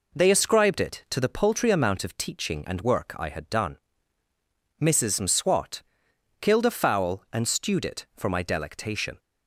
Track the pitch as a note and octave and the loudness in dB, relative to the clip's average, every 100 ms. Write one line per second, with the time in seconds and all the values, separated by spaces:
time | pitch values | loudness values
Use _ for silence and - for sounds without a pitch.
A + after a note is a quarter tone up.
0 | _ C#3+ F#3 G3 - A3 G#3 D#3 D#2+ - | _ 2 4 4 4 4 4 2 -4 -4
1 | _ - B2+ - G#3 A3 A#3+ F#3 A2+ F#2+ | _ -2 -2 2 0 2 2 4 2 0
2 | F#2 - - E3 - D2+ - F#2 A#2 A2+ | -6 -8 -12 -8 -6 -6 -4 -2 2 0
3 | - - D#2 D#2+ D2+ A2 F#2 C#2 _ _ | -2 -8 -8 -8 -4 -2 -2 -6 _ _
4 | _ _ _ _ _ _ _ _ D3+ D#3 | _ _ _ _ _ _ _ _ 0 2
5 | A2 - F#2+ - G3 C3+ - - _ _ | 0 -2 0 0 2 0 -2 -16 _ _
6 | _ _ _ _ - A3 A#3 - D3 G2+ | _ _ _ _ 2 4 2 2 0 2
7 | F2+ F#2+ _ A2+ A2+ - - G3 - - | 0 -4 _ -4 -2 -2 -2 -2 -2 -10
8 | - - G#2+ F2+ F2+ F2 D2+ - A2 G#2+ | -16 -6 -2 -2 -2 -4 -4 -8 -8 -6
9 | - - _ _ | -8 -10 _ _